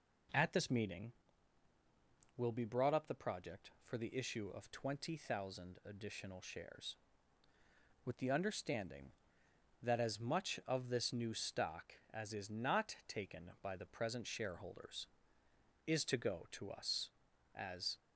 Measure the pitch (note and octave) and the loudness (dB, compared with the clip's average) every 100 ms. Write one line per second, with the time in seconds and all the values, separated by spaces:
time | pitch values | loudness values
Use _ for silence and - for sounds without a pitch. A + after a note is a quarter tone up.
0 | _ _ _ B2+ E3 F#3 - A#2+ G#2+ F2 | _ _ _ 4 6 4 4 4 2 -2
1 | A#2 - _ _ _ _ _ _ _ _ | -8 -12 _ _ _ _ _ _ _ _
2 | _ - - - A#2+ A#2 A2+ A#2+ C3 D#3 | _ -20 -14 0 2 2 2 6 6 6
3 | D3+ - B2 F#2 E2+ F2 - - - A#2+ | 2 -4 -2 -2 -6 -10 -12 -20 -6 -4
4 | A2 C3 - A#2 G2+ - - - C3+ C#3+ | -2 -2 -2 -2 -2 -6 -10 -4 -2 -2
5 | - D#3+ - A2 G2 F#2+ F2+ F2+ - G2+ | -4 -6 0 0 0 -6 -10 -12 -12 -8
6 | G#2 - G2 F#2 - F2+ - - - - | -6 -6 -8 -8 -8 -8 -8 -8 -10 -10
7 | - - _ _ - - - - - - | -18 -20 _ _ -20 -20 -20 -20 -20 -8
8 | - - B2+ C#3+ G3+ - - B2 F2+ C#2+ | -6 -2 2 4 2 0 -2 -2 -2 -8
9 | C#2 - - - - _ _ - A#2 A#2+ | -12 -18 -20 -20 -20 _ _ -4 2 4
10 | A#2 F#2+ A#2 E3+ - - - C3 B2 B2 | 4 2 2 2 2 -4 0 0 2 2
11 | - A#2+ A#2 A2 - - F#2 D#2+ - - | 2 2 0 0 -2 2 0 0 -10 -20
12 | - - G#2+ G#2+ G2 G#2+ B2+ G3 - - | -8 -6 -4 -4 -4 -2 4 2 2 -8
13 | - - F#2+ E2+ F2 - G2 F#2 F#2 - | -6 -4 -4 -8 -10 -6 -6 -4 -6 -2
14 | A#2 A#2+ G#2+ - G#2 E2+ F2+ - - - | 0 0 -4 -2 -2 -2 -8 -8 -8 -8
15 | - - - - _ - - _ - D#3+ | -10 -14 -20 -20 _ -20 -20 _ 2 2
16 | - B2+ A2+ E2+ - - G2+ - - - | 4 4 4 0 -6 -8 -6 -4 -2 -2
17 | - _ _ _ _ - G2 F2+ - - | -2 _ _ _ _ -6 -6 -2 -2 -4
18 | _ | _